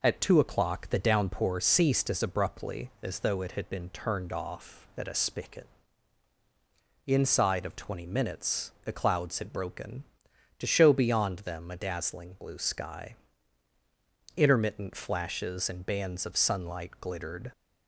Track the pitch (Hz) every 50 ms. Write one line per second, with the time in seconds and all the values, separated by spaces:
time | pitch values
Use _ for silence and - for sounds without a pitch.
0 | - 123 - - - - 185 156 - - - - 90 87 90 - - - - 117
1 | - 117 110 107 101 92 - - 110 95 90 90 - - - - 175 151 127 -
2 | - - 95 - - 95 - 104 98 92 - - 101 101 98 107 127 127 - _
3 | - 101 95 - - 110 101 95 92 90 - 104 98 - 98 90 90 90 - -
4 | - 120 104 95 92 85 85 85 82 85 85 - - - - - - - - -
5 | - - - - - - - - - - - - - - _ _ _ _ _ _
6 | _ _ _ _ _ _ _ _ _ _ _ _ _ _ _ _ _ _ _ _
7 | _ 135 135 135 135 131 - - 110 95 95 92 92 87 - - - - 101 87
8 | 85 87 98 123 123 95 80 - - - - - - - _ _ _ 110 104 -
9 | - 110 92 87 90 85 - - - 110 - 101 92 90 - - - 98 117 131
10 | 143 _ _ _ _ _ _ _ _ _ _ _ - 113 - - 165 151 139 135
11 | 127 117 117 110 104 98 92 90 - 90 82 82 85 87 90 90 - 95 90 87
12 | - - - 90 85 87 92 - 87 82 85 87 - - - - - 82 80 87
13 | 87 - 117 _ _ _ _ _ _ _ _ _ _ _ _ _ _ _ _ _
14 | _ _ _ _ _ - _ - 156 139 135 117 107 107 - - 101 95 - -
15 | - - 101 87 87 90 - - 95 90 90 92 - - 90 90 90 - 101 101
16 | 98 95 92 90 - 87 - - - - 107 98 90 87 87 90 87 87 - _
17 | - 90 90 82 - 80 85 92 107 127 - _ _ _ _ _ _